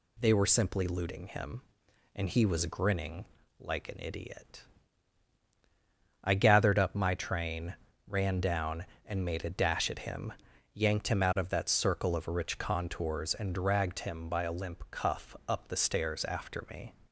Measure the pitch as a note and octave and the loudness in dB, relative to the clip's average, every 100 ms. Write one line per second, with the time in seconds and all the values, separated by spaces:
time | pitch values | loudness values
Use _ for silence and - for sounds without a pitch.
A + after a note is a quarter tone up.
0 | _ - A#2 G#2+ G2 - G2 G2+ F2+ F2 | _ 0 4 6 6 4 2 0 0 -2
1 | F2 - F#2 - C#2+ B2 - _ _ _ | -4 -6 -8 -8 -6 -8 -12 _ _ _
2 | _ - G2 B2 G#2+ E2 E2 - G2 F2+ | _ -4 2 4 4 2 -2 0 0 0
3 | D#2+ E2 - - _ _ - D#2+ - - | -4 -8 -12 -18 _ _ -6 -6 -6 -10
4 | E2 F#2+ F#2 - - - - - _ _ | -8 -8 -10 -14 -16 -20 -20 -20 _ _
5 | _ _ _ _ _ _ _ _ _ _ | _ _ _ _ _ _ _ _ _ _
6 | _ _ - G2+ A2 G#2 G#2+ G2 F#2+ G2+ | _ _ 0 4 8 8 8 4 2 0
7 | F#2 F#2 - F2 E2+ D#2+ E2+ - - _ | 0 -2 -2 -4 -2 -6 -8 -10 -18 _
8 | - G2 G2 F#2 F2+ E2+ D#2 E2 - - | -4 0 2 2 2 0 -2 -4 -8 -16
9 | - G2 F2 E2 F2 F2+ F2 E2 - - | -6 -2 -2 -2 -4 0 0 2 -2 -4
10 | - G1+ G#2+ - - - _ G#2 G#2 G#2 | -8 -6 -8 -10 -20 -20 _ 0 2 2
11 | - G#2 F#2 F#2 F#2 F2 - - G2+ F2 | 2 2 4 2 0 -2 0 0 0 0
12 | F#2 E2+ D#2+ F2 D#2+ - - F2 E2+ - | 0 0 -2 -4 -4 -6 -2 -2 -2 -2
13 | E2 D#2 D#2 - G2+ F2+ F#2+ G2+ F#2+ - | -2 -2 -4 -2 -2 0 2 2 0 -2
14 | G2+ E2 E2 E2+ E2+ F2 F#2 E2+ - - | -6 -6 -2 -2 0 -2 -6 -8 -10 -2
15 | F2+ - - - - - - - - F#2+ | 0 -2 -8 -12 -4 -4 -2 -2 0 0
16 | D#2+ D#2 - F2 - - - D#2 A#2 - | 0 -4 -4 -6 -6 -10 -10 -12 -12 -16
17 | - | -20